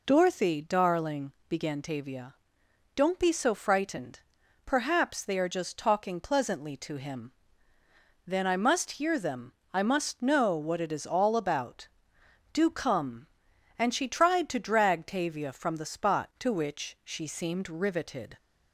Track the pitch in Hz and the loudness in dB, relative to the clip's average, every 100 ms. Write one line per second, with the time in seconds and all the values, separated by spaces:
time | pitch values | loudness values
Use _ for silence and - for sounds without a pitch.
0 | - 285 359 - 190 151 156 185 180 170 | 6 6 6 4 0 0 0 2 4 4
1 | 156 147 139 _ _ 165 160 147 147 151 | 0 -4 -8 _ _ -4 -2 -4 -6 -8
2 | 139 131 127 _ _ _ _ _ _ - | -6 -12 -12 _ _ _ _ _ _ 2
3 | 302 370 349 320 254 202 - 196 196 147 | 2 4 2 2 0 0 2 2 2 -8
4 | 123 - _ _ _ _ - 254 240 349 | -12 -16 _ _ _ _ 0 0 2 2
5 | 285 - - 190 180 185 175 - 226 208 | 2 -4 -4 -2 0 -2 -6 -2 0 2
6 | - 175 - 277 240 160 151 139 - 143 | 0 -8 0 0 2 -4 -6 -10 -8 -8
7 | 143 131 117 _ _ _ _ _ _ _ | -8 -10 -12 _ _ _ _ _ _ _
8 | _ _ - 190 190 185 226 349 - - | _ _ -4 -2 0 2 2 2 -2 -4
9 | 311 311 175 127 120 _ _ 185 208 294 | -2 0 -2 -6 -12 _ _ 0 2 0
10 | - - 247 294 220 160 151 165 165 156 | -2 -4 2 4 2 0 -2 -2 -2 -4
11 | 147 170 208 226 185 151 120 - - _ | -2 2 2 2 0 -2 -2 -12 -20 _
12 | _ _ _ _ _ - 320 - 262 190 | _ _ _ _ _ 2 2 2 2 2
13 | 139 117 143 _ _ _ _ - 240 - | 0 -8 -18 _ _ _ _ -2 0 0
14 | 254 - 339 359 302 254 190 220 208 165 | -4 4 4 4 0 -4 2 4 4 2
15 | - 196 170 151 143 - 175 160 156 - | -2 -4 -4 -4 -8 -4 -4 -4 -8 -2
16 | 208 160 - _ 254 190 147 - - - | 2 2 0 _ -2 0 -2 -6 -12 -14
17 | - - 156 - 165 180 185 160 202 170 | -14 -10 -8 -6 -4 -4 -6 -4 -2 -2
18 | 143 135 104 - _ _ _ | -6 -10 -12 -18 _ _ _